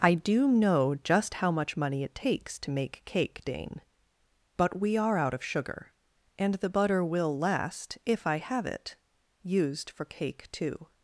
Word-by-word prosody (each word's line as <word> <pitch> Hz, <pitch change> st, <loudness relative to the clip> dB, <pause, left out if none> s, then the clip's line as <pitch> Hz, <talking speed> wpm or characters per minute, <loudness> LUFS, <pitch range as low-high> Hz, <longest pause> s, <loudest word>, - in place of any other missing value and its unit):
"I 175 Hz, -1 st, +9 dB
do 210 Hz, -, +3 dB
know 185 Hz, -, +5 dB
just 170 Hz, +9 st, +2 dB
how 180 Hz, -1 st, +2 dB
much 155 Hz, -1 st, -2 dB
money 140 Hz, -2 st, -1 dB
it -, -, -8 dB
takes 250 Hz, -6 st, -2 dB
to 145 Hz, -, -6 dB
make 135 Hz, -2 st, -4 dB
cake, -, -, -2 dB
Dane. -, -, -7 dB, 0.8 s
But 180 Hz, 0 st, +2 dB
we 210 Hz, +2 st, +2 dB
are 215 Hz, -1 st, +3 dB
out 140 Hz, -5 st, +1 dB
of 130 Hz, -, -5 dB
sugar, -, -, -5 dB, 0.4 s
and 195 Hz, +1 st, +1 dB
the 195 Hz, 0 st, -2 dB
butter 195 Hz, -1 st, +3 dB
will 165 Hz, -4 st, 0 dB
last, 175 Hz, -1 st, -2 dB
if 230 Hz, -6 st, 0 dB
I 155 Hz, -1 st, +2 dB
have 250 Hz, +8 st, -3 dB
it. -, -, -7 dB, 0.5 s
used 180 Hz, -6 st, 0 dB
for -, -, -9 dB
cake, -, -, -8 dB
too. -, -, -5 dB
180 Hz, 175 wpm, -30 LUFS, 150-205 Hz, 0.8 s, I